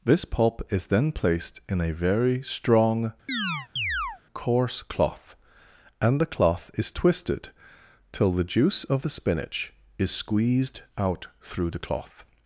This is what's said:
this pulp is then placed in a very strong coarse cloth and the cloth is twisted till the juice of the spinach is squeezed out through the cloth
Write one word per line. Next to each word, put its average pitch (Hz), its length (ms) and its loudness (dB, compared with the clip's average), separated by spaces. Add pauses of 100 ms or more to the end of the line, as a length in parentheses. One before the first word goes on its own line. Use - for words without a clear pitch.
this 143 220 4
pulp - 480 -2
is 95 140 -2
then 131 240 2
placed - 480 -2 (100)
in 95 100 0
a 82 140 0
very 110 480 0
strong 113 720 2 (1200)
coarse 123 480 -2
cloth - 520 -4 (640)
and 131 200 2
the 165 60 2
cloth 87 480 0
is - 160 -2
twisted - 580 0 (600)
till 98 200 2
the 90 120 0
juice 123 420 0
of 139 200 -2
the 156 60 -4
spinach - 640 -4 (260)
is 95 120 0
squeezed 123 720 0 (160)
out 95 300 -2 (120)
through 85 300 -4
the - 80 -8
cloth - 460 -8 (220)